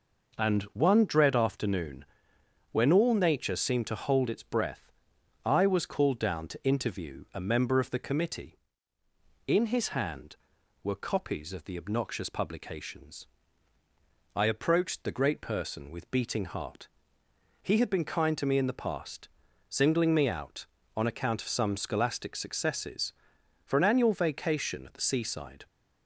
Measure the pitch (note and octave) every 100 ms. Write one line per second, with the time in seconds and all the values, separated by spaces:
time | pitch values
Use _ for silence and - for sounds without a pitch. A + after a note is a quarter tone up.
0 | _ _ _ - A2 G#2 G2+ G#2 E3 G#3+
1 | A3 D3+ C#3+ B2+ A2+ - G#2 F#2+ D#2+ C2+
2 | - _ _ _ _ _ _ - B2 F#3
3 | B3 A3 F3 D3 - F2+ - B2 A2+ G#2+
4 | - C3+ A#2+ - - A#2 E2+ - _ _
5 | _ _ _ _ A2+ D3 G3 F#3 - -
6 | C#3+ B2 G#2 E2 E2 - C3+ C3+ A#2+ F#2+
7 | D#2 C#2 D2+ G2 F#2+ A#2+ B2 C3 B2 -
8 | - C#3+ E3 - - _ _ _ _ _
9 | _ _ _ _ - F3+ A3+ A#3+ - C3+
10 | F#2 D2+ D2+ - _ _ _ _ G2 G2
11 | - F#3+ - D#2+ D2+ F#2 - F2 F2 A2
12 | A#2 - F#2+ - F#2+ D#2+ - D#2+ - -
13 | C#2 - - _ _ _ _ _ _ _
14 | _ _ _ G2 G#2+ A2 - E3+ F3+ -
15 | - G#2 C#3 D3+ - G#2 E2+ - C#2+ E2+
16 | - C3 A#2+ A2+ F#2 F2 C#2 - - _
17 | _ _ _ _ _ _ - G#3+ A3+ F#3
18 | D#3 - D#3 D#3 C#3 C3+ C3 B2 F#2 D2+
19 | - - - _ _ _ _ - C#3+ D#3+
20 | E3 D#3+ C3+ E2 C#2+ - - _ _ -
21 | A2+ - B2 A2 - - G#2+ G2 - G#2+
22 | A#2+ - - - - - D#3+ - - -
23 | - _ _ _ _ _ _ C#3 F#3 B3+
24 | A#3 F#3+ E3+ C3+ - D3+ - C#2 C#2 -
25 | - B2+ A2+ - C2 C#2 - _ _ _